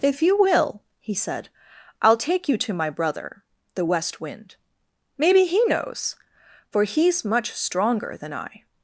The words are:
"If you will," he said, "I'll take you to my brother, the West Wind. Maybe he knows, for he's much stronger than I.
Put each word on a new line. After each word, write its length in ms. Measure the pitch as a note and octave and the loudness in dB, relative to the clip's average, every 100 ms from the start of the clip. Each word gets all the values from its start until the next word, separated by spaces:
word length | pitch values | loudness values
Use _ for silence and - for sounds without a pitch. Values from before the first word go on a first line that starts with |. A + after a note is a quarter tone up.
"If 220 | C#4+ C#4 | 0 2
you 120 | E4 | 2
will," 460 | G4+ G4 E4+ - - _ _ | 4 4 4 2 -4 _ _
he 140 | - | -8
said, 360 | G3+ - C3 - _ _ - - _ | -6 -4 -8 -10 _ _ -20 -20 _
"I'll 160 | A3 A3+ | 4 4
take 320 | - F4+ - | 2 -2 0
you 80 | A#3+ | -2
to 160 | - | -2
my 160 | F3 D#3 | -4 -6
brother, 540 | E3 D#3+ - - - _ _ _ | -2 -4 -4 -12 -16 _ _ _
the 100 | - | -4
West 340 | E3+ E3+ - - | 0 0 -2 -8
Wind. 380 | D#3 - - - _ _ _ _ _ - | -12 -12 -18 -20 _ _ _ _ _ 0
Maybe 260 | D#4+ F#4+ | 4 4
he 180 | F4+ F#4 A#4 | 4 2 2
knows, 500 | - - - - - _ _ _ - _ | 0 -2 -8 -10 -10 _ _ _ -20 _
for 140 | G#3 | -2
he's 380 | G#3 D#4 F4 E4+ | 0 2 2 0
much 300 | G3+ A#3 A3 | -2 -2 -4
stronger 640 | - - F3+ G#3+ A#3 - - | -8 -6 -2 0 -2 -4 -10
than 160 | D3+ | -10
I. 320 | C3+ E2+ - _ _ | -10 -12 -16 _ _